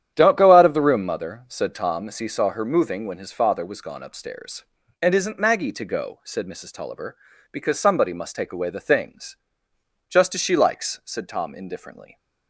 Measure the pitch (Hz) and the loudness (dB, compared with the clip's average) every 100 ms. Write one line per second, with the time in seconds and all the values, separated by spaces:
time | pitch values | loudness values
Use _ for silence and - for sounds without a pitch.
0 | _ - 170 190 190 180 175 151 143 120 | _ 4 4 8 10 10 10 6 4 2
1 | 92 82 82 110 127 - 101 - 92 85 | 0 -4 -6 -10 -18 -4 -4 -2 -4 -4
2 | 107 - 110 - 101 110 110 165 143 95 | -8 -10 -8 -2 -2 -2 -2 0 0 -4
3 | 107 90 95 - 113 92 87 101 80 69 | -8 -10 -14 0 0 0 -6 -10 -12 -14
4 | 69 - - - - - _ _ _ _ | -14 -14 -14 -14 -16 -18 _ _ _ _
5 | 180 190 190 214 214 226 131 - 98 85 | 0 0 -2 -2 0 0 -4 -6 -6 -6
6 | 53 50 - - 92 87 90 - 69 64 | -6 -12 -10 -8 -8 -12 -16 -12 -12 -10
7 | 92 - _ _ _ 143 - 143 208 170 | -12 -14 _ _ _ -6 -4 0 0 2
8 | 98 87 82 - 95 87 87 90 - 135 | -2 -2 -10 -8 -8 -4 -6 -6 0 0
9 | 78 _ - - _ _ _ _ _ _ | 0 _ -20 -20 _ _ _ _ _ _
10 | _ 175 180 185 - 170 104 - - - | _ 2 2 -2 -2 2 2 0 -12 -12
11 | - - 95 104 80 71 95 90 - 52 | -10 -10 -8 -8 -8 -10 -12 -12 -14 -20
12 | 50 _ _ _ | -20 _ _ _